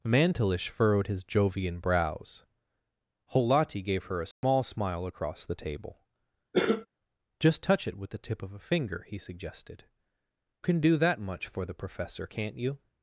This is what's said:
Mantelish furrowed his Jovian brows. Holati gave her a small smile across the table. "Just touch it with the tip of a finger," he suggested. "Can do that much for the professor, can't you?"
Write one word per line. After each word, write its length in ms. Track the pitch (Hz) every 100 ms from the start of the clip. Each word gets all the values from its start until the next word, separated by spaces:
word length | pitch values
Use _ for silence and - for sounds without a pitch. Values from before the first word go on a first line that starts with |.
Mantelish 640 | 113 123 175 180 101 90 -
furrowed 380 | - 110 101 98
his 160 | 95
Jovian 560 | - 104 101 98 92 87
brows. 640 | 90 90 80 80 - - _ _ _ _ _ _ _ _ _
Holati 500 | 131 120 139 156 101
gave 220 | 95 95
her 160 | - 90
a 60 | 82
small 360 | - 131 135
smile 420 | - - 98 85
across 400 | 90 - 78 -
the 100 | -
table. 500 | 90 80 73 - - _ _ _ _ _ 185 - 214 - _ _ _ _ _
"Just 240 | 156 -
touch 240 | - 190 -
it 80 | 98
with 140 | 98
the 80 | 104
tip 240 | - 117
of 100 | 95
a 80 | 101
finger," 420 | - 175 117 85
he 160 | - 101
suggested. 680 | - 90 90 - - 85 _ _ _ _ _ _ _ _
"Can 200 | - 170
do 160 | 156 160
that 240 | 165 127
much 260 | 98 87 -
for 180 | -
the 100 | 87
professor, 520 | 85 - - 87 -
can't 340 | 95 - 110 123
you?" 200 | 123 139 _ _